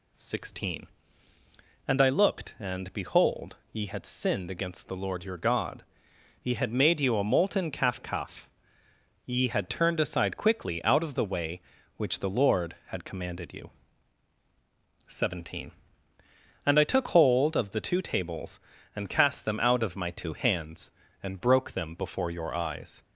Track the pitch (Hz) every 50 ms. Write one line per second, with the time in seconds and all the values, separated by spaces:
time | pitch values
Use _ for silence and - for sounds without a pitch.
0 | _ _ _ _ - - - 107 - - - - 107 92 82 - - - _ _
1 | _ _ _ _ _ _ _ _ _ _ - - _ _ _ _ _ - 135 131
2 | 135 131 135 170 208 170 - - - - - - 107 95 92 92 95 - - 110
3 | 92 - - 175 185 113 - - 78 85 - - _ _ - 110 104 98 - 98
4 | - - - - - 190 151 101 90 87 95 87 98 92 92 - - - 95 92
5 | 95 98 92 90 92 92 92 82 - 120 123 113 90 82 - 123 - _ _ _
6 | _ _ _ - - - _ _ _ 123 120 104 127 110 117 127 139 160 170 147
7 | 143 127 113 104 101 104 120 151 185 190 - 190 180 156 - - 139 123 117 -
8 | - - 104 85 73 - - - - _ _ _ _ _ _ _ _ _ _ _
9 | _ _ _ _ _ - 123 123 127 117 - 110 92 - - - 165 170 170 156
10 | 151 - - 135 107 98 - - - 214 226 220 - 92 85 85 - 104 123 156
11 | 165 156 127 131 113 92 95 87 85 80 87 - _ - - - _ _ _ -
12 | 110 104 - - 98 98 95 117 139 139 107 92 87 82 - - _ - - 90
13 | - - - 92 90 90 87 87 87 - - - - - _ _ _ _ _ _
14 | _ _ _ _ _ _ _ _ _ _ _ _ _ _ _ _ _ _ _ _
15 | _ - - - - - - 87 85 - - 82 69 76 - - _ _ _ _
16 | _ _ _ _ _ _ _ _ _ - _ _ _ 143 143 151 151 - - 262
17 | 262 - - 175 151 131 123 127 139 156 - 135 107 101 - 110 - - 180 185
18 | - - - 101 87 82 85 78 65 - - - _ - - - - _ _ 104
19 | 101 - - - 147 143 - - - 110 107 107 - 120 123 123 117 95 85 98
20 | 90 87 - - - 82 76 - - 120 95 85 78 78 80 - - - _ _
21 | _ _ _ _ - 95 95 90 - 120 127 131 127 - - 98 82 78 82 -
22 | 95 - - - 90 85 85 85 82 76 64 87 85 80 76 85 90 - - -
23 | _ _ _